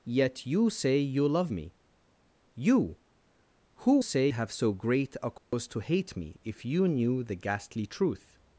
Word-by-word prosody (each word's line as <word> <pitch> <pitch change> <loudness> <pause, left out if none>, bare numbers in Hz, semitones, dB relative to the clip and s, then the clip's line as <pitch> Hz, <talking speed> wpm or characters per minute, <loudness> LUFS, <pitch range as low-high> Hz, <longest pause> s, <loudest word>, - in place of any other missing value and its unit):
Yet 130 +1 0
you 200 - +3
say 140 - +2
you 140 0 +2
love 170 +2 +1
me 85 -7 -7 0.8
you! 250 +3 +3 0.8
who 270 +2 +6
say 140 - +2
have 115 -2 -3
so 115 -4 +1
great 125 +7 0
a 120 - -3
cause 120 +2 -6
to 115 - -6
hate 175 - -1
me 80 -3 -10
if 110 0 -10
you 175 +10 +2
knew 125 -4 +1
the 105 -5 -6
ghastly 100 +3 -4
truth!" - - -3
130 Hz, 160 wpm, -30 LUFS, 115-150 Hz, 0.8 s, who